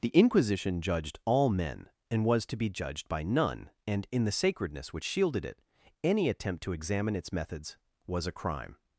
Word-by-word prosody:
The 120 - +1
Inquisition 105 - +5
judged 80 -4 -2
all 135 +4 +5
men 85 - -2 0.2
and 110 -1 +1
was 115 -1 +4
to - - -5
be 110 -1 0
judged 75 -4 -6
by 80 -3 -2
none - - 0 0.2
and, 100 -2 -2
in 125 -2 +2
the 105 - +1
sacredness 100 - 0
which 80 - -8
shielded 185 - +1
it, - - -10 0.4
any 195 +4 +4
attempt 95 -5 -3
to 95 - -3
examine 100 +6 -1
its 90 - -7
methods 75 0 -6 0.3
was 90 -1 -2
a 90 - -3
crime. - - -6
100 Hz, 185 wpm, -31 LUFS, 85-120 Hz, 0.4 s, Inquisition